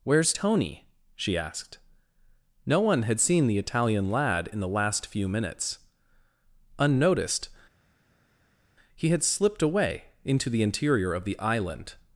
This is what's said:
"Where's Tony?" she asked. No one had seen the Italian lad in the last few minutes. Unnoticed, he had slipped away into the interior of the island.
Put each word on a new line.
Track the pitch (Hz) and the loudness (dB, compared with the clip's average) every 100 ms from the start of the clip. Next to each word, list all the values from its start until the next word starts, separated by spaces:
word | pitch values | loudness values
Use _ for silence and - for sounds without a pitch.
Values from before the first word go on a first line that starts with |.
"Where's | - 151 165 | 4 2 2
Tony?" | - 202 214 87 71 _ _ _ | 0 0 2 0 -6 _ _ _
she | - - 85 | -6 -2 -2
asked. | 78 - - - - - _ _ _ _ _ _ | -4 -10 -14 -20 -20 -20 _ _ _ _ _ _
No | - 160 | -2 2
one | 220 151 | 2 2
had | 110 110 | 0 0
seen | - 175 127 | 2 4 4
the | 101 | 0
Italian | 98 120 120 104 95 | -2 0 0 0 0
lad | 117 143 87 87 | 0 0 -2 -4
in | 107 | -6
the | 92 | -4
last | 104 104 - - | -2 -2 -2 -6
few | 107 98 | -4 -2
minutes. | 107 101 - - - _ _ _ _ _ _ _ _ _ - | -2 -4 -6 -8 -10 _ _ _ _ _ _ _ _ _ -2
Unnoticed, | 143 131 170 170 82 - - - - _ _ _ _ _ _ _ _ _ _ _ _ - | 2 4 2 2 -2 -6 -8 -16 -20 _ _ _ _ _ _ _ _ _ _ _ _ -4
he | 160 | 0
had | 165 | 2
slipped | - - 202 208 | 0 2 0 2
away | 156 196 180 - - _ | 0 2 0 -4 -12 _
into | - 135 127 | -2 0 0
the | 117 | 2
interior | 107 - 147 127 92 | 0 0 0 2 0
of | 87 | -2
the | 95 - | -4 -4
island. | 110 117 90 69 - - _ | -2 -2 -4 -8 -14 -18 _